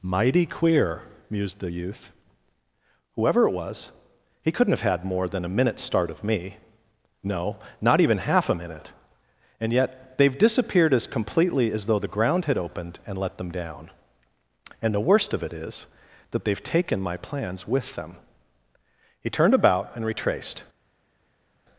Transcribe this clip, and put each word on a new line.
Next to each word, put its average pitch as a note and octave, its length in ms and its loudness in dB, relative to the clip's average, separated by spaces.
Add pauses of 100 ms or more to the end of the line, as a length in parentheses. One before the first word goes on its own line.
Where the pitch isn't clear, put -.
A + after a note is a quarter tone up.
"Mighty A#2 460 2
queer," B2+ 560 2 (260)
mused G2+ 300 -4
the F#2 100 -6
youth. F2 420 -8 (1040)
"Whoever E3+ 320 2
it A2+ 40 0
was, F2+ 400 -8 (500)
he D#3+ 100 0
couldn't G#3 240 2
have G2+ 240 2
had E2+ 60 -8
more F#2 240 0
than F2 160 -4
a F2 60 -4
minute A2+ 280 2
start F2 320 0
of - 140 -12
me G2 340 -2 (640)
no, G2 360 -4 (240)
not B2 180 4
even A2+ 200 4
half D#3 280 0
a F#2 80 2
minute E2+ 360 -12 (680)
and A2+ 140 -2
yet - 440 -2
they've C#3 200 4
disappeared F3+ 560 4
as A#2+ 120 2
completely C3 640 0
as G2 160 -2
though G#2+ 140 2
the F#2+ 80 -4
ground C3+ 380 0
had B2+ 120 0
opened F2 480 -6
and F#2+ 120 -8
let F#2+ 200 -4
them F2+ 140 -6
down; D#2 380 -8 (920)
and A2 120 0
the G#2 80 0
worst G3 320 2
of E2+ 100 -2
it D#2 80 -6
is, D#2+ 340 -10 (460)
that A2+ 140 -4
they've G2+ 180 -2
taken E3 380 0
my F2+ 160 -4
plans G2 500 -8
with B2 280 -2
them!" E2+ 200 -10 (1040)
He A#2 80 -4
turned F#3 240 4
about G#2 440 4
and A2+ 80 -4
retraced - 580 -4 (1160)